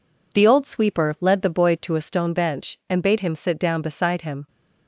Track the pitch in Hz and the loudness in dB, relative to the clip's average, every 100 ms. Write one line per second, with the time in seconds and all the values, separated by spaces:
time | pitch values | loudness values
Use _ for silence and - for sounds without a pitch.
0 | _ _ _ 208 208 277 277 - 214 - | _ _ _ 4 6 6 2 -2 -2 0
1 | 151 151 180 190 185 165 175 170 - 160 | -2 0 0 2 0 2 2 0 -2 -4
2 | - 180 170 170 170 143 - - _ 180 | -2 -4 -2 -2 -2 -4 -10 -14 _ -2
3 | 190 214 190 160 - 165 170 165 151 - | 0 0 -2 -4 -4 -2 -2 -2 -4 -2
4 | 175 175 160 139 143 _ _ _ | -2 -2 -6 -10 -12 _ _ _